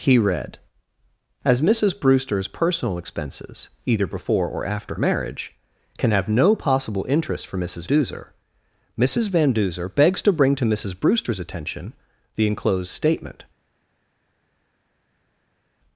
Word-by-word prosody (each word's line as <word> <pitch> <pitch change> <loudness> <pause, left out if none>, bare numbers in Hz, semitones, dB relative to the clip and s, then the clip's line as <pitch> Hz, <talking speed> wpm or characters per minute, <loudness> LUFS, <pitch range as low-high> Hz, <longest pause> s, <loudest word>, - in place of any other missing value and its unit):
He 130 -2 +5
read: 100 -6 -1 0.9
"As 125 +1 +4
Missus 210 +3 +4
Brewster's 130 -9 +1
personal 170 - -1
expenses, 80 -4 -8 0.2
either 105 -5 +1
before - - -1
or - - -5
after 105 +2 -5
marriage, - - -2 0.4
can 110 - +1
have 100 -1 +1
no 135 - +4
possible 130 - 0
interest 155 +4 -1
for - - -8
Missus 85 -1 -2
Duser, 145 +2 -1 0.6
Missus 200 - +4
Van 155 -8 +3
Duser 90 -5 -2
begs 150 - +3
to 205 - +5
bring 140 -4 +3
to 130 - -2
Missus 105 -4 -1
Brewster's 115 - +1
attention 85 -3 -8 0.4
the 110 -1 +2
enclosed 95 -3 -1
statement. 155 +1 -2
115 Hz, 125 wpm, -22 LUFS, 95-150 Hz, 0.9 s, He